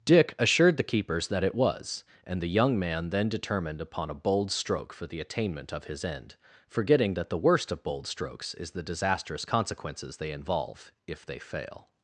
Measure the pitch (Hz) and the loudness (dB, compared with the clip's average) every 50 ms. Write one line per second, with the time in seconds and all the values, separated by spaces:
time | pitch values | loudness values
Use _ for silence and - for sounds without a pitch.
0 | _ - 165 170 147 - - - 120 - - - 165 180 165 127 113 - - 107 | _ 8 8 8 8 6 2 0 2 2 6 6 6 6 6 4 -2 0 0 0
1 | 101 - 82 85 - - 104 92 92 95 - 113 127 104 - - - - - - | 0 0 -2 -2 -2 0 0 2 2 2 2 4 2 2 2 0 -8 -10 -10 -12
2 | - _ - _ _ - 92 92 85 87 87 107 120 139 127 101 90 85 80 82 | -12 _ -20 _ _ -6 -4 -2 -2 2 4 4 4 4 4 2 0 0 -2 -2
3 | 85 85 95 98 104 113 110 90 - - 104 98 85 78 78 78 80 - - - | -2 0 0 0 0 0 -2 -4 -4 -2 -2 -2 -2 -4 -6 -6 -10 -6 -4 -4
4 | 78 76 73 73 - 101 98 101 101 98 - - - - 98 76 53 - - - | -4 -4 -6 -2 0 2 2 2 2 0 -2 -4 -2 -2 -2 -2 -2 -8 -10 -12
5 | 87 82 - 80 73 _ - 120 110 98 80 71 67 - 87 78 - - 76 71 | -10 -8 -6 -8 -8 _ -4 -2 -2 -2 -4 -6 -8 -8 -8 -8 -6 -8 -8 -6
6 | - 90 76 67 53 - - _ _ - - - _ _ - 120 107 107 147 135 | -6 -6 -6 -8 -10 -16 -20 _ _ -20 -20 -20 _ _ -4 -2 4 4 6 6
7 | 120 101 92 90 85 _ 98 82 85 170 175 - - - 87 78 _ - 71 69 | 6 2 2 -2 -2 _ -4 2 4 4 4 4 0 -4 -6 -4 _ -6 -6 -4
8 | 71 - - - 90 65 64 - - - - - 90 - _ 92 80 87 85 82 | -6 -8 -6 -6 -6 -8 -8 -12 -12 -12 -10 -10 -10 -8 _ -8 -6 -6 -4 -2
9 | 98 95 95 92 - - 80 76 - - - 117 107 - - - - 78 71 - | 0 0 0 -2 -4 -8 -8 -8 -4 0 0 0 0 -2 -6 -8 -8 -10 -8 -8
10 | - 65 65 - 78 78 73 71 76 90 90 82 62 50 - - - - _ _ | -10 -12 -8 -6 -6 -6 -6 -8 -4 -2 -2 -2 -2 -6 -10 -16 -20 -20 _ _
11 | _ - 80 - - - 64 62 - - - 78 65 - - - - _ _ _ | _ -12 -12 -10 -10 -12 -12 -12 -10 -10 -8 -8 -8 -10 -14 -18 -20 _ _ _